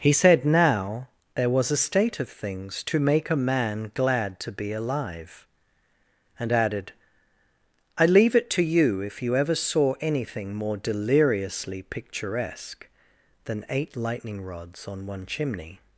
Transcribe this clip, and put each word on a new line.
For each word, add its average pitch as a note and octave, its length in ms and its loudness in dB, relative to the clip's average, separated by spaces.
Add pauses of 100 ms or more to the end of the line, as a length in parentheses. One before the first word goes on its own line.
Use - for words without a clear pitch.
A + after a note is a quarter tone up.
He C#3+ 120 6
said D3+ 340 6
now B2+ 640 2 (260)
there B2 140 2
was B2+ 240 2
a C#3+ 120 0
state G#3+ 360 0
of B2 80 -4
things F#2+ 560 -10
to D#3 160 0
make D3 280 2
a C#3+ 160 0
man A2 500 -2
glad A#2+ 440 0
to - 120 -8
be G#2 200 -6
alive; A2 720 -6 (960)
and A#2 140 -2
added, G#2+ 400 0 (1040)
"I E3 100 4
leave G#3+ 260 6
it - 180 4
to F3+ 120 2
you D#3 380 2
if G2+ 200 -8
you B2 140 -2
ever D3 220 2
saw C#3 420 2
anything A#2 560 -4
more G#2+ 220 -2
deliriously G#2 1040 0
picturesque - 1040 -8 (560)
than G#2+ 260 -6
eight C3+ 280 -6
lightning A2+ 440 -6
rods F2 460 -12
on G2 180 -10
one G2 200 -8
chimney?" F#2 560 -8 (160)